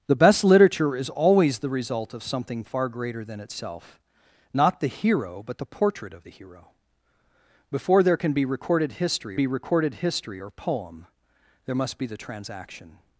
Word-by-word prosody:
'The 140 - +4
best 185 +10 +7
literature 190 -7 +7
is 130 +1 -5
always 165 - +4
the 140 - -5
result 125 -4 -5
of 120 -2 -11
something 120 0 -6
far 130 +4 -4
greater 120 -1 -8
than 110 -1 -13
itself 85 -4 -12 0.5
not - - +3
the - - -1
hero 185 - -2
but 125 +2 -10
the - - -8
portrait 200 - -3
of 85 +1 -21
the - - -20
hero. 90 -3 -22 1.0
Before 185 +8 +3
there 180 -2 +3
can 160 -3 -2
be 140 -1 0
recorded 145 +3 -2
history 155 - -4
be 140 - 0
recorded 155 +4 -1
history 115 - -5
or 100 +1 -13
poem 90 - -7 0.6
there 130 - -6
must 130 -2 -4
be 130 - -4
the 105 -2 -12
transaction.' 100 -7 -14
130 Hz, 175 wpm, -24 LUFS, 110-160 Hz, 1.0 s, best